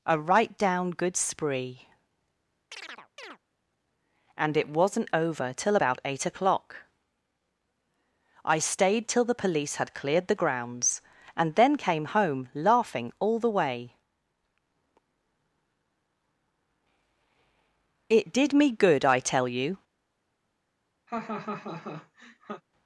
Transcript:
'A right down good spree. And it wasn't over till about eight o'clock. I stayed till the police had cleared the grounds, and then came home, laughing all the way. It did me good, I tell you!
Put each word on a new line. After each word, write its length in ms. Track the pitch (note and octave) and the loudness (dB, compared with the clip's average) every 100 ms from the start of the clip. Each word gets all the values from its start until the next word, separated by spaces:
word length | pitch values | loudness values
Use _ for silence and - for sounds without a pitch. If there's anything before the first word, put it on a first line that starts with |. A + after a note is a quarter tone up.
'A 140 | - D#3+ | 0 -2
right 380 | D#3 G3 A#3 - | 4 2 2 -2
down 340 | G3 F3+ F3+ | 0 0 -2
good 240 | F3 F3+ | -2 -2
spree. 720 | - - - D3+ C3 B2+ B2+ - _ _ _ _ _ _ _ _ E4 E4+ B3 D4+ - A4+ C4 _ _ _ _ _ _ _ _ _ - | -2 -6 -4 -4 -4 -6 -14 -20 _ _ _ _ _ _ _ _ -16 -14 -18 -20 -20 -20 -20 _ _ _ _ _ _ _ _ _ -4
And 200 | D3+ D3+ | 0 0
it 120 | D3+ | -2
wasn't 400 | D3+ F#3+ A3+ - | 0 0 0 -2
over 400 | E3 E3 D#3 B2+ | -2 -2 -4 -6
till 240 | B2+ - | -4 0
about 260 | G#3+ C3 B2+ | 2 2 0
eight 220 | C#3 C3+ F3 | -6 -6 -8
o'clock. 580 | - F#3+ E3 _ - - _ _ _ _ _ _ _ _ _ _ _ _ _ _ _ | -2 0 0 _ -20 -20 _ _ _ _ _ _ _ _ _ _ _ _ _ _ _
I 140 | - E3 | -2 0
stayed 500 | - - F#3+ A3+ A3 | 0 2 2 2 0
till 160 | A#3+ | 0
the 100 | A#3 | 0
police 420 | A#3+ F#3+ D#3 D3 - | 0 0 -2 -4 -6
had 180 | B2+ | -6
cleared 340 | - C#3+ E3 F#3 | -4 0 0 0
the 80 | G#3 | 0
grounds, 640 | E3+ B2+ A#2+ B2 - - _ _ - - | 0 -2 -6 -2 -2 -4 _ _ -12 -2
and 200 | E3 D#3 | 0 6
then 220 | C4 D4 | 6 4
came 280 | - D#3+ D3+ | 0 -2 0
home, 440 | G#3+ F#3 C3+ B2+ | 0 2 -2 -6
laughing 580 | C#3+ F3 A#3+ G#3+ B2+ A#2 _ | -2 4 4 2 -6 -8 _
all 200 | G#3 A3+ | -2 0
the 100 | A#3 | 0
way. 460 | G3 D3 A#2+ A#2+ _ _ _ _ _ _ _ _ _ _ _ _ _ _ _ _ _ _ _ _ _ _ _ _ _ _ _ _ _ _ _ _ _ _ _ _ _ _ _ _ _ _ | 0 -2 -4 -10 _ _ _ _ _ _ _ _ _ _ _ _ _ _ _ _ _ _ _ _ _ _ _ _ _ _ _ _ _ _ _ _ _ _ _ _ _ _ _ _ _ _
It 220 | A3+ - | 2 2
did 200 | B3 C#4+ | 0 4
me 180 | C#4+ D4 | 4 4
good, 360 | A3 F#3+ C#3 C#3+ | 4 4 6 4
I 140 | C3 | 2
tell 280 | - C#3 B2+ | 2 0 0
you! 300 | B2 C#3 G3 _ _ _ _ _ _ _ _ _ _ _ _ _ A#3 - G3+ G#3+ G3 - D#3+ - D#3 - _ - _ - G3+ _ _ | -2 -4 -6 _ _ _ _ _ _ _ _ _ _ _ _ _ -10 -8 -10 -8 -10 -10 -12 -12 -14 -16 _ -20 _ -16 -16 _ _